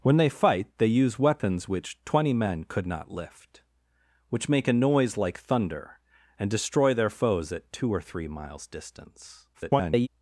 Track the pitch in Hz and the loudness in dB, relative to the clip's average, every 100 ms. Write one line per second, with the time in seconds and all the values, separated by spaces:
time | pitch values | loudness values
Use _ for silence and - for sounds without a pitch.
0 | 127 156 165 - 208 92 101 - 113 120 | 6 4 4 4 2 2 -4 0 2 4
1 | 131 107 143 147 101 90 - 92 - - | 2 2 0 2 -2 -2 -2 -6 -6 -16
2 | - 151 151 120 107 82 82 - 90 80 | -2 0 2 0 0 -4 -4 -6 -4 -8
3 | 80 87 82 - _ - _ _ _ _ | -8 -12 -12 -16 _ -20 _ _ _ _
4 | _ _ _ 117 - 143 131 120 135 143 | _ _ _ -6 0 0 2 2 4 4
5 | 127 104 92 - - 123 92 78 - - | 2 0 -4 -4 -2 0 0 -6 -12 -20
6 | _ _ _ _ 101 107 - 151 135 117 | _ _ _ _ -4 -2 -2 2 2 2
7 | 110 - 120 92 78 85 _ - 123 95 | 0 0 0 0 -4 -10 _ -6 -4 -4
8 | - 90 80 76 73 73 - 76 - - | -6 -10 -8 -10 -12 -16 -16 -16 -16 -20
9 | - - - - _ _ - 139 85 120 | -20 -20 -20 -20 _ _ 0 0 2 0
10 | 120 _ | 0 _